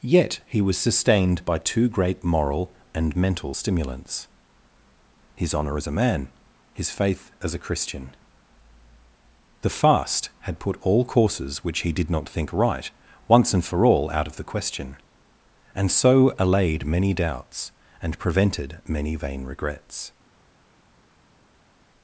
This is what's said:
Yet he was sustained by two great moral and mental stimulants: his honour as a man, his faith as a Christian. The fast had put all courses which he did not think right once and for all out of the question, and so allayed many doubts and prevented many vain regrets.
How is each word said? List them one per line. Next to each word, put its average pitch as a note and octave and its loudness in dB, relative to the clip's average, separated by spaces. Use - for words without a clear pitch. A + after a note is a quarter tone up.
Yet E3 2
he G#2+ 0
was F#2+ 2
sustained G2 2
by E2 0
two - 0
great F#2 -2
moral D#2+ 0
and D#2+ -2
mental F2+ 0
stimulants: C#2 -6
his E2 -4
honour D2+ -2
as D2 -6
a D2 -4
man, F2+ -2
his - -8
faith - -4
as E2 -4
a E2+ -10
Christian. C#2 -8
The G#2+ 0
fast - 2
had E2 -8
put G2 -4
all G#2+ 4
courses G#2 0
which D#2+ -4
he F2 -2
did D#2+ -2
not D#2 -2
think D#2 -4
right F#2 0
once A#2+ 6
and F#2 2
for F2 0
all D#2 4
out D#2 -2
of D#2 -10
the - -10
question, C2+ -8
and G2 0
so C3 6
allayed F#2 2
many F#2 2
doubts E2 -6
and D#2+ -4
prevented E2+ 0
many D2+ -2
vain C2+ -8
regrets. C#2+ -10